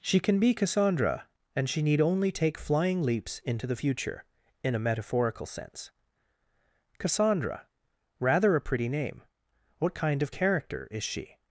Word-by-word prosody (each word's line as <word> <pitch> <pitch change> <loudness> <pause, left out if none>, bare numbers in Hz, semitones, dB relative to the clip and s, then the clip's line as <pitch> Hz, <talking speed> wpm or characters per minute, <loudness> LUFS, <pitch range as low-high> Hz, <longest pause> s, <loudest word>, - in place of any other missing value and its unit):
"She 190 - +4
can 195 +2 +3
be 240 +3 +5
Cassandra, 200 -2 +1 0.3
and 130 0 0
she 155 +4 0
need 150 0 +4
only 190 +5 +3
take 160 -3 0
flying 170 +4 +1
leaps 115 -5 -2
into 120 -1 -3
the 125 - -1
future, 135 +2 -3 0.4
in 130 -2 +1
a 115 - 0
metaphorical 115 +1 -1
sense." - - -11 1.1
"Cassandra; 210 -1 +1 0.5
rather 170 +9 +5
a 150 - +1
pretty 120 -3 -2
name. 130 - -4 0.5
What 170 +3 0
kind 150 -2 0
of 145 - -1
character 190 -3 -1
is 110 -1 -6
she?" - - -5
150 Hz, 150 wpm, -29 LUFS, 125-185 Hz, 1.1 s, be